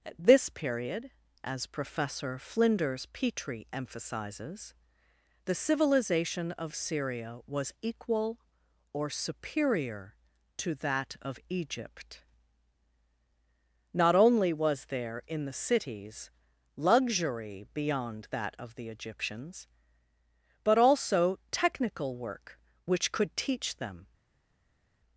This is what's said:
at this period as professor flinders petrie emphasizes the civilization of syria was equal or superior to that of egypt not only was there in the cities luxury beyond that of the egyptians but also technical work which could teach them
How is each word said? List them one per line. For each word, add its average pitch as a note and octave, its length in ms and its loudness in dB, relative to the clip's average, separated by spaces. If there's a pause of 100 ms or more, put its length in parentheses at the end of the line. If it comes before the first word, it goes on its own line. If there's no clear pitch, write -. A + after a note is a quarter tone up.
at - 140 -12
this A3+ 320 8
period C3+ 640 -6 (320)
as B2+ 240 -6
professor C#3 720 -4
flinders G3 680 2
petrie - 640 -6
emphasizes A#2 1000 -8 (720)
the F#3 80 0
civilization F#3 1000 2
of D#3+ 200 -8
syria B2 720 -4
was C#3 380 -4
equal A3+ 560 -2 (540)
or D3 180 -2
superior C#3+ 1040 -2 (420)
to E3+ 160 -2
that C3+ 480 -2
of C3+ 180 -6 (100)
egypt - 760 -8 (1700)
not E3+ 220 6
only G#3 380 8
was D3+ 320 0
there A#2+ 420 -4
in D3+ 180 -4
the C3+ 80 -8
cities A2 760 -4 (440)
luxury D3+ 880 2 (100)
beyond B2+ 560 -2
that A2 260 -4
of A#2+ 160 -12
the A#2 160 -10
egyptians A2+ 800 -10 (960)
but G#3+ 160 6
also G#3 580 4 (140)
technical G3 640 0
work - 440 -10 (260)
which - 260 2
could - 260 -2
teach - 400 -4
them F#2+ 300 -10 (1080)